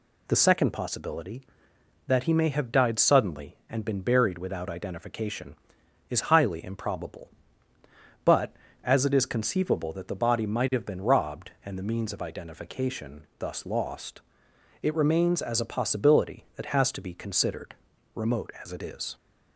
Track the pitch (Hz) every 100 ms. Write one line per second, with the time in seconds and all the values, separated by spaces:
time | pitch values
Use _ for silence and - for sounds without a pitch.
0 | _ _ - - - 180 139 - 90 -
1 | 78 78 87 123 _ _ _ _ _ _
2 | - 131 160 160 160 143 120 135 123 117
3 | - 139 104 73 71 - _ 113 107 101
4 | 92 127 110 85 92 92 90 85 92 85
5 | - - 107 - 71 - _ _ _ _
6 | _ 123 - 160 117 82 - 95 110 90
7 | 85 - - _ _ _ _ _ - -
8 | - _ - 135 104 - - _ - 135
9 | 135 135 123 117 104 185 180 95 80 90
10 | 92 95 117 117 104 113 131 127 101 92
11 | 101 131 76 76 - - 101 95 98 117
12 | 107 101 85 90 82 78 - - 131 -
13 | 69 73 - _ 80 - 92 110 67 69
14 | - - _ _ _ _ _ _ 147 156
15 | 147 165 175 175 127 113 113 - 110 107
16 | 143 143 95 - _ - - 143 131 -
17 | 92 85 101 - 113 78 73 - _ _
18 | _ - 110 117 - - - 87 82 -
19 | - - _ _ _